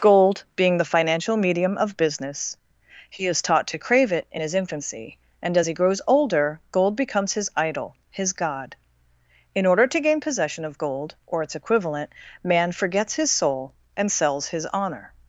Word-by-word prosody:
Gold 195 -1 +7
being 180 -1 +3
the 170 -4 -1
financial 165 +6 +2
medium 185 -1 +1
of 210 -2 -1
business 145 -4 -2 0.5
he 190 - -5
is 175 -4 +1
taught 160 -3 +3
to 160 - -4
crave 250 - +3
it 170 - -1
in 160 - -7
his 155 +3 -4
infancy 155 -11 -5 0.2
and 175 - -1
as 170 -1 +5
he 165 - -2
grows 185 +3 +1
older 160 - +3
gold 190 +2 +2
becomes 205 -7 -1
his 210 -2 -2
idol 155 +1 -2 0.2
his 190 -1 -1
God. 150 -8 -5 0.8
In 195 - +1
order 185 +7 +6
to 330 +5 0
gain 305 0 +2
possession 165 - -2
of 150 -2 -9
gold 145 +1 -5
or 170 -2 -3
its 155 0 -6
equivalent 155 -4 -1 0.3
man 175 -1 +2
forgets 200 +3 -1
his 315 -3 +2
soul 135 -1 0 0.2
and 200 0 0
sells 145 -7 +1
his 165 -1 -5
honor. 195 - -5
175 Hz, 175 wpm, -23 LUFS, 155-200 Hz, 0.8 s, Gold